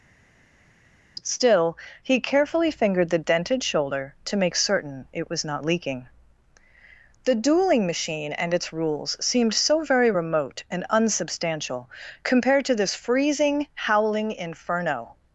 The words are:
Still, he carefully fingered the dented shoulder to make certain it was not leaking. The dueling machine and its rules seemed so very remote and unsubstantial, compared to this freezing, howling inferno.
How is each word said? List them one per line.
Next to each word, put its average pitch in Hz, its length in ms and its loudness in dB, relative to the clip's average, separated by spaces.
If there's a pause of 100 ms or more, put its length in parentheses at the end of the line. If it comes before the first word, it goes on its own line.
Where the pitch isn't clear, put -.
(1200)
Still, 170 520 2 (240)
he 262 200 2
carefully 302 500 2
fingered 185 400 2
the 175 80 2
dented 170 460 0
shoulder 139 500 -2 (100)
to - 120 -4
make 185 180 0
certain 143 580 -2
it 165 160 -6
was 165 160 -6
not 143 220 -6
leaking. 135 420 -4 (1160)
The 254 100 4
dueling 277 540 4
machine 156 440 -6
and 170 220 -2
its 175 180 -2
rules 160 480 -2
seemed 233 340 0
so 320 280 2
very 247 300 4
remote 160 600 -2
and 180 200 -4
unsubstantial, 165 1000 -2 (320)
compared 262 440 4
to 254 100 2
this 202 200 0
freezing, 285 800 0
howling 214 580 0
inferno. 165 840 -4 (180)